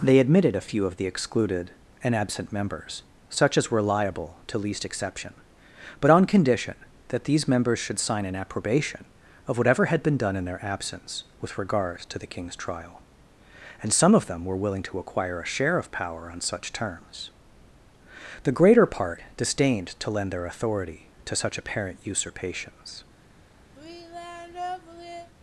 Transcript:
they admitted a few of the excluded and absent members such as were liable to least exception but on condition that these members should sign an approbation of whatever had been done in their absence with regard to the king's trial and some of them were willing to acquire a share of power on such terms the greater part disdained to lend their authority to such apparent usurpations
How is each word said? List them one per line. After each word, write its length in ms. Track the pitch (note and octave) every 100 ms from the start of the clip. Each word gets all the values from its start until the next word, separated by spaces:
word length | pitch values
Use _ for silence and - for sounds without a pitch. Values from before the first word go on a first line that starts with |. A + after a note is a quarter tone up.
they 140 | C3+ C3+
admitted 400 | B2+ F3+ D#3+ F#2+
a 60 |
few 240 | - A2 F#2+
of 100 | F2
the 100 | F#2
excluded 680 | - - A#2 G#2 F2+ F2 - - -
and 140 | B2+ A2+
absent 380 | G#2 - F#2
members 480 | G#2 G2+ D#2 - - - - -
such 300 | - C#3+ -
as 120 | -
were 120 | A2+
liable 560 | G#2 G2+ G2+ F#2 D#2 - -
to 100 | A2
least 280 | G2+ G2 G2
exception 480 | - G2 - - - - - - - - -
but 100 | C#3+
on 160 | E3+ F#3
condition 500 | G3+ C3 A2+ - - - - -
that 160 | A#2+ -
these 240 | D3+ C#3+
members 300 | B2 A#2+ A2+
should 200 | - G#2+
sign 240 | - G#2+
an 120 | G2 F#2+
approbation 720 | F#2+ - G#2 C#3 - - - - - - -
of 120 | A#2+
whatever 280 | A#2 A#2+ G3+
had 160 | D#3+
been 140 | D#3+ C#3
done 220 | G#2+ G2
in 80 | F2+
their 180 | F#2
absence 640 | G#2 G2 - F#2 - - - -
with 160 | - -
regard 420 | G2 G#2+ F2+ F2
to 180 | - -
the 100 | -
king's 280 | - F2 -
trial 460 | - E2+ E2+ - - _ - _ - - - -
and 100 | A2
some 240 | - D#3+ A3
of 100 | -
them 200 | E2+ F2+
were 100 | F#2+
willing 280 | G#2 G2
to 160 | - F#2
acquire 420 | - G#2 F#2 F2
a 100 | E2
share 260 | - C#3 E3+
of 140 | -
power 400 | - F2 E2 E2
on 80 | E2+
such 320 | - F2+ -
terms 580 | - A2 E2+ - - - _ - - - - - _ - - - -
the 120 | - B2
greater 300 | F3+ A#3+ F3+
part 340 | - F#2 E2+ - -
disdained 640 | A#2+ - C#3 A2+ E2+ -
to 100 | -
lend 220 | G#2 G2
their 140 | F2+ F2
authority 640 | - A2+ G#2 F2 D#2 - - -
to 100 | G#2
such 220 | G#2+ -
apparent 420 | - - G2 E2+ -
usurpations 1000 | F#2+ F2+ - F#2 - - - - - - - - - - - - C4+ D#4 E4+ E4+ E4+ F4 E4+ E4+ F4 F4+ F4+ E4 E4+ F4 E4+ E4+ -